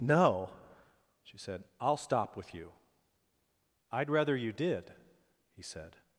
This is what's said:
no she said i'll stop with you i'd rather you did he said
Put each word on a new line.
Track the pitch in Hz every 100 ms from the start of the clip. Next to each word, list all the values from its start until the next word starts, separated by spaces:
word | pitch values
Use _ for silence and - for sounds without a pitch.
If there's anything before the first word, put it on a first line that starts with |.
no | 120 156 170 92 92 - - - _ _ _ _
she | - 98
said | - 92 - _
i'll | 127 147
stop | - 123 101 -
with | -
you | 85 82 - _ _ _ _ _ _ _ _ _ _ _
i'd | 120 139
rather | 151 147 135
you | 113
did | 104 170 107 - - - _ _ _ _
he | -
said | - - 82 - _